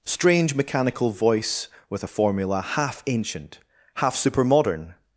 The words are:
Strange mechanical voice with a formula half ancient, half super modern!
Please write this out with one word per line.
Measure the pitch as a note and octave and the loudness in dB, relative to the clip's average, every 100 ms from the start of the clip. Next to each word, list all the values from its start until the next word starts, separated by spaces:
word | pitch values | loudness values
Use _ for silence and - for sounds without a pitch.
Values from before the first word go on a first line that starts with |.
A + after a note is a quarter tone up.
Strange | - - F3 F3 E3 | -8 2 4 4 2
mechanical | C#3 C3+ C#3 B2+ - A#2+ | 0 -2 0 0 0 -2
voice | G2+ A2+ A2 G#2+ - - - _ | 2 2 2 -2 -8 -10 -18 _
with | G2 | -8
a | |
formula | G2 - G#2 G2 F#2+ F#2+ | -6 0 2 2 -2 -4
half | F#2 - C#3+ - - | -2 -4 -4 -6 -4
ancient, | A#2 G#2 E2 D2 - _ _ _ | -4 -4 -10 -14 -20 _ _ _
half | - C3+ | -2 -2
super | - C#3 C3+ | 0 0 2
modern! | B2+ C#3+ A2+ D#2+ E2 - _ | 4 4 2 -4 -8 -18 _